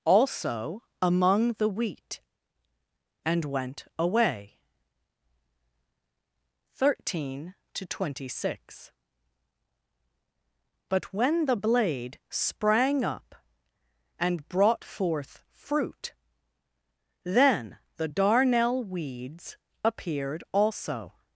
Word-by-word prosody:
also 190 - +3 0.2
among 185 +6 +4
the 215 -1 +1
wheat, 215 -3 -5 1.0
and 165 0 +1
went 135 -1 -5
away. 170 - +1 2.1
Thirteen 165 - -1 0.2
to 190 - -4
twenty 140 - -4
six - - -18 2.0
But 190 +1 -1
when 290 - +2
the 260 -3 +3
blade 195 - 0
sprang 250 +6 +2
up - - -5 0.8
and 175 -3 -1
brought 200 +5 +3
forth 160 -8 -4
fruit, 295 0 -4 1.1
then 195 - +4 0.2
the 160 -1 -1
darnel 235 - +3
weeds 155 - -8 0.3
appeared 160 -9 -2
also. 160 - 0
185 Hz, 75 wpm, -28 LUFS, 150-230 Hz, 2.1 s, among